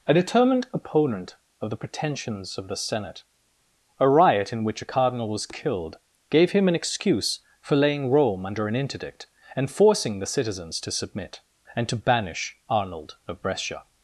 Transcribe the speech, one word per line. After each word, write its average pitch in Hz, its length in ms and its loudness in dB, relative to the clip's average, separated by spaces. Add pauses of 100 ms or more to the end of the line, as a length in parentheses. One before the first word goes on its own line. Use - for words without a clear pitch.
A 147 80 4
determined 247 580 4
opponent 120 640 -2 (260)
of 110 80 -6
the 110 80 -6
pretensions 110 800 -8
of 95 120 -12
the 98 60 -6
Senate, 101 480 -8 (760)
a 135 100 6
riot 135 420 6
in 113 120 -2
which 107 180 -2
a - 100 -12
cardinal 123 380 0
was 104 180 -4
killed 92 520 -6 (320)
gave 170 220 6
him 196 180 4
an 170 60 2
excuse - 640 -2 (200)
for - 160 0
laying 143 340 2
Rome 113 360 4
under 107 220 -2
an 107 80 -2
interdict, 127 520 -6 (300)
and 131 120 0
forcing 196 500 2
the 98 60 -6
citizens 92 560 -4
to - 100 -8
submit, - 500 -8 (340)
and 117 140 -2
to 123 80 -2
banish 107 580 -2 (140)
Arnold 90 480 -4 (100)
of 87 140 -10
Brescia. 92 420 -6 (200)